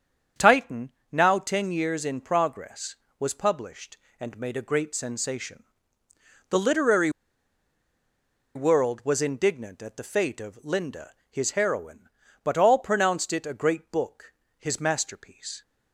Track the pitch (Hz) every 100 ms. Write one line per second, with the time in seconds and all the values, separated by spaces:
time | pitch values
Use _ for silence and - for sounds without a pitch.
0 | _ _ _ _ 202 262 - 120 131 _
1 | _ 147 180 190 - 196 196 170 160 160
2 | 147 131 - 170 160 104 82 - - -
3 | _ _ 139 - 208 160 101 - - -
4 | _ _ 120 107 123 127 117 147 151 -
5 | 127 120 - 131 - - _ _ _ _
6 | _ _ _ _ _ 185 208 311 262 202
7 | 165 - _ _ _ _ _ _ _ _
8 | _ _ _ _ _ 135 147 156 123 120
9 | 139 143 147 131 196 147 107 92 110 -
10 | 120 208 170 110 107 113 151 185 160 82
11 | 73 _ _ - 127 - 208 117 80 76
12 | _ _ _ _ - 147 208 262 - 208
13 | 190 180 - 160 156 123 151 165 _ 165
14 | 131 _ - _ _ _ 151 135 156 151
15 | - - - - - - _ _ _